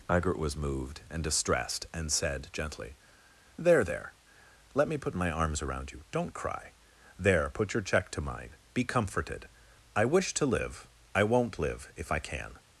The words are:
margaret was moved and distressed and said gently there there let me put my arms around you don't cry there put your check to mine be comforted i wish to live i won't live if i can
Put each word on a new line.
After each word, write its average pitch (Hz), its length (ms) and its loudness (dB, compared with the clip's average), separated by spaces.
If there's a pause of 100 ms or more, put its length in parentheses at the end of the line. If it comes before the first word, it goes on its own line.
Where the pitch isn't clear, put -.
margaret 87 280 4
was 73 180 -2
moved 69 540 -4
and 82 140 -4
distressed 76 680 0
and 80 180 -4
said 69 400 -2
gently 73 440 -8 (600)
there 165 260 6
there - 320 -4 (580)
let 147 140 2
me 160 100 -2
put - 160 -4
my 90 160 2
arms 78 320 0
around 67 300 -6
you - 200 -16
don't 175 220 -2
cry - 380 -6 (480)
there 90 300 4
put 104 240 0
your 110 100 0
check - 280 0
to - 100 -4
mine 60 340 -8 (180)
be 123 100 0
comforted - 680 -2 (460)
i 107 100 6
wish 180 300 2
to 156 100 2
live 76 440 -2 (240)
i 98 100 6
won't 117 360 2
live 62 380 -2
if - 140 -6
i 76 80 0
can 57 380 -8 (240)